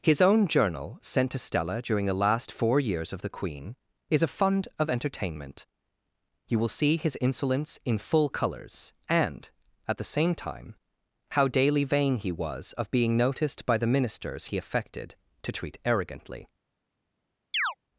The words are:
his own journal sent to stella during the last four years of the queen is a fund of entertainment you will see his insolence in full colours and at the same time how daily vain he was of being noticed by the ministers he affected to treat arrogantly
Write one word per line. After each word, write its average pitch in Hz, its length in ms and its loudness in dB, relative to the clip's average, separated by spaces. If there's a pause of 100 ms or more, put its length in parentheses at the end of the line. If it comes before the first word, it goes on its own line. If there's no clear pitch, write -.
his 151 180 4
own 202 260 6
journal 95 520 0
sent 131 320 2
to 131 80 -2
stella 90 400 0
during 104 280 0
the 95 160 0
last 110 280 2
four 120 280 2
years 90 340 -2
of 90 80 -8
the 101 80 -6
queen 78 460 -8 (340)
is 151 140 4
a - 140 -2
fund 196 300 2 (120)
of 156 100 0
entertainment 85 800 -4 (800)
you 117 100 0
will 113 180 0
see 151 220 2
his 156 240 -2
insolence 131 640 0
in 113 140 0
full 156 280 2
colours - 680 -4 (140)
and 143 400 -2 (400)
at 110 120 -2
the - 120 2
same 170 220 2
time - 400 -8 (560)
how 139 180 4
daily 143 360 4
vain 139 340 2
he 98 140 -2
was 80 480 -4
of 113 100 -4
being 117 260 2
noticed 131 520 0
by 117 100 2
the 113 80 0
ministers 113 600 0
he 101 120 -4
affected - 560 -6 (300)
to - 80 -4
treat - 340 -8
arrogantly 90 640 -4 (1500)